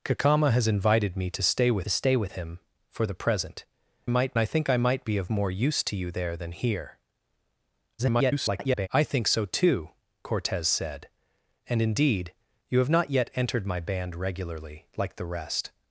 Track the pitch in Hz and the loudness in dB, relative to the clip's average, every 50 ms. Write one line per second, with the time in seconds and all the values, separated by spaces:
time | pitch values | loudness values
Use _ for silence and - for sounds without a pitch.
0 | _ - 120 - - 143 151 151 156 139 113 127 113 110 107 101 92 107 107 113 | _ -2 -2 2 4 4 4 4 4 4 4 4 4 2 2 2 4 4 4 4
1 | 107 95 87 95 92 90 - - 98 - - - 123 123 113 98 85 - - - | 2 0 0 -2 -4 -2 -2 -2 -2 -2 2 2 2 2 2 0 0 -2 -4 0
2 | - 135 131 123 104 92 - 95 85 82 85 - _ _ _ _ _ _ _ - | 2 2 2 2 0 -2 -4 -8 -8 -8 -10 -12 _ _ _ _ _ _ _ -2
3 | 113 98 92 _ - 123 110 95 - 85 - - - _ _ _ _ _ _ _ | -2 -2 -2 _ 0 0 0 0 -2 -8 -12 -16 -18 _ _ _ _ _ _ _
4 | _ - 120 123 131 131 _ 117 110 - - 160 151 - 127 120 120 123 131 127 | _ 0 0 0 0 2 _ 0 0 2 0 -2 2 2 2 2 4 2 0 0
5 | _ 113 107 98 92 90 110 101 101 95 95 95 117 151 151 - - - 107 95 | _ -2 0 0 0 0 0 0 2 0 0 0 0 0 0 -2 -4 -4 -4 -4
6 | 90 87 85 90 90 85 85 82 85 85 85 - - 120 107 87 73 - - _ | -4 -4 -2 -2 -2 -2 -4 -4 -6 -8 -6 -2 -2 0 0 -2 -4 -10 -16 _
7 | _ _ _ _ _ _ _ _ _ _ _ _ _ _ _ _ _ _ _ - | _ _ _ _ _ _ _ _ _ _ _ _ _ _ _ _ _ _ _ -2
8 | 120 127 117 120 135 127 135 143 - - 101 - - 131 123 - 95 - - 139 | 0 2 4 4 4 2 2 0 0 -2 -2 0 0 0 0 0 0 0 2 0
9 | 156 - - 127 107 - - 117 104 92 - - 180 180 135 87 80 - _ _ | 0 2 0 0 0 0 0 0 -2 -2 -2 2 2 4 2 2 -2 -8 _ _
10 | _ _ _ _ _ - 117 98 - - 98 87 80 - - - 87 78 73 71 | _ _ _ _ _ -4 -4 -2 -2 -2 -4 -2 -2 -2 -2 -2 -4 -6 -8 -10
11 | - - _ _ _ _ _ _ _ _ _ _ _ - 120 113 113 110 110 117 | -14 -20 _ _ _ _ _ _ _ _ _ _ _ -2 0 2 2 2 2 2
12 | 151 147 110 92 90 87 _ _ _ _ _ _ _ _ 123 127 127 135 160 170 | 2 2 2 0 -2 -6 _ _ _ _ _ _ _ _ 2 2 2 4 2 0
13 | 170 - 139 127 120 - - 131 123 117 - 117 95 101 90 90 85 - 95 92 | 0 2 0 0 0 0 -2 -2 -2 0 0 -2 -2 -2 -4 -2 -2 -2 -4 -2
14 | 90 90 82 85 92 95 87 90 90 85 82 78 78 76 76 76 _ _ _ - | -4 -4 -4 -4 -4 -4 -2 -4 -6 -6 -6 -8 -8 -12 -14 -16 _ _ _ -4
15 | 98 95 - - 92 85 87 85 80 - - - - - _ _ _ _ | -4 -4 -4 -8 -6 -6 -4 -6 -6 -6 -6 -6 -6 -8 _ _ _ _